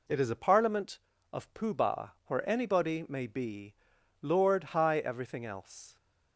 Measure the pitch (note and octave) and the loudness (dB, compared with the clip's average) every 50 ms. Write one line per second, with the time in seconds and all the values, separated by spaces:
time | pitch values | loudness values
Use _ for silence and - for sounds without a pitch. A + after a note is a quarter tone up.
0 | _ - - C3 C3+ A2+ A#2 - - - F#3+ G#3+ A#3 A3 G#3 G#3 F#3+ - - - | _ -2 0 0 0 0 -2 -2 4 6 6 6 6 4 0 -2 -4 -6 -12 -18
1 | _ _ _ _ _ _ - B2 - _ _ - A3 A3 F#3+ B2+ A#2+ G#2 G#2 G2+ | _ _ _ _ _ _ -10 -10 -10 _ _ -6 -4 -4 0 2 0 0 0 -4
2 | G#2+ G#2+ _ _ _ - - B2+ - - G#3+ B3 B3 G3+ G3+ F3+ E3+ D#3+ D#3+ D#3+ | -8 -12 _ _ _ -2 -2 -2 0 0 0 -2 0 2 2 2 2 0 -4 -6
3 | E3 - C#3+ C3+ B2+ A#2 G#2 C3 B2 A2+ G#2 G2+ G2+ G#2 _ _ _ _ _ _ | -6 -6 -6 -6 -6 -4 -4 -4 -4 -4 -6 -10 -12 -16 _ _ _ _ _ _
4 | _ _ _ _ - C#3+ E3 F#3 F#3+ G3 G3 F#3+ D#3 C3 - E3 D#3+ D#3+ D#3 D#3 | _ _ _ _ -2 2 4 4 6 4 4 2 0 -2 0 2 2 4 2 0
5 | - B2+ A#2+ A#2+ B2+ - - B2+ A#2 A2+ G2+ F#2+ - - - - - - - _ | -2 -4 -6 -6 -8 -8 -8 -10 -8 -8 -10 -12 -12 -16 -20 -20 -20 -20 -20 _
6 | _ _ _ _ _ _ _ | _ _ _ _ _ _ _